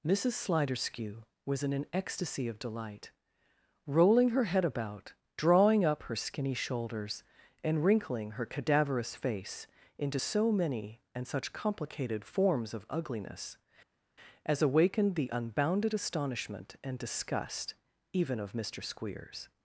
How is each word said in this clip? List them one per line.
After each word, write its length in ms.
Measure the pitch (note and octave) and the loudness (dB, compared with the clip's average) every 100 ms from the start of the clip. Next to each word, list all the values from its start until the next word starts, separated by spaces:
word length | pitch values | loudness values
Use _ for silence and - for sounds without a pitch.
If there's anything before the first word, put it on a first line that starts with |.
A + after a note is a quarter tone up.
Missus 320 | D3 G3+ B3+ | 2 2 2
Sliderskew 880 | - - D#3+ C#3+ B2+ - - G#2+ G#2+ A2+ _ | -2 0 2 2 0 -4 -4 -6 -8 -16 _
was 160 | - C3+ | -4 -2
in 120 | C#3 | 0
an 120 | C#3 C#3+ | -2 -2
ecstasy 540 | F3+ F#3+ - F3 - A#2 | -4 -4 -6 -4 -2 -4
of 100 | G#2+ | -4
delight, 540 | A#2+ A2+ A2 G#2 - _ _ _ _ _ _ _ | -6 -6 -8 -10 -16 _ _ _ _ _ _ _
rolling 440 | - C#3+ F3+ A#3 B3 | 0 6 8 8 6
her 160 | A#3+ | 4
head 200 | G3+ F#3 | 2 2
about, 480 | E3+ B2 A2 G#2 - - _ - | 2 -2 -4 -8 -14 -20 _ 0
drawing 480 | D#3 F3+ G#3 A3 | 6 8 8 6
up 160 | E3+ D3+ | 4 0
her 120 | - | -4
skinny 400 | A2 - - C#3 | -6 -4 -2 -2
shoulders, 680 | B2 - B2 A#2 A2+ G#2 - _ _ - _ | -2 -4 -4 -4 -6 -6 -8 _ _ -20 _
and 220 | D3+ D#3+ | 0 2
wrinkling 460 | E3 A3 - A#2 G#2+ | 4 4 2 -4 -4
her 140 | G#2+ | -6
cadaverous 720 | A#2 - - D3 C#3+ C3 A#2 | -4 -2 2 4 4 0 -2
face 520 | - C3 G#2 G2 - - _ - - | -4 -2 -2 -6 -12 -14 _ -20 -6
into 200 | C#3+ C3 | -4 -2
so 360 | - G#3 A3+ | -2 0 2
many 480 | G3+ E3 A#2+ G#2+ A2 _ B2+ | 2 2 -2 -6 -12 _ -8
and 100 | |
such 260 | B2 C#3 - | -4 -4 -4
complicated 760 | - G#3+ G#3 D3 - B2 A2 - | -4 -4 -2 -6 -4 -4 -4 -2
forms 480 | - F#3+ C#3 A2 | 2 2 2 -2
of 100 | A2 - | -8 -6
ugliness, 680 | E3 D#3 A#2 F#2+ - - - _ _ _ _ _ - - _ | -6 -4 -6 -6 -10 -14 -16 _ _ _ _ _ -20 -20 _
as 180 | - D3 | -2 2
awakened 540 | D3 D3 F3+ - G3+ F3 | 4 6 4 4 2 2
the 120 | B2+ | -2
unbounded 600 | A#2+ A#2 B2+ D3 F#3+ G#3+ | -2 -2 0 2 2 0
astonishment 840 | G#3 - D#3+ C#3+ B2 - G2+ - - | -2 -4 -2 -2 -4 -6 -10 -10 -10
and 160 | C3+ B2+ | -8 -6
disgust 760 | B2+ - - B2 - - - - _ _ _ | -6 -8 -2 -4 -4 -8 -10 -14 _ _ _
even 260 | F#3+ D3 A#2 | -2 0 -2
of 160 | G2+ | -2
Mister 260 | A#2 G#2 - | -4 -6 -8
Squeers. 680 | - - A2 - - - - _ | -10 -8 -8 -8 -12 -16 -16 _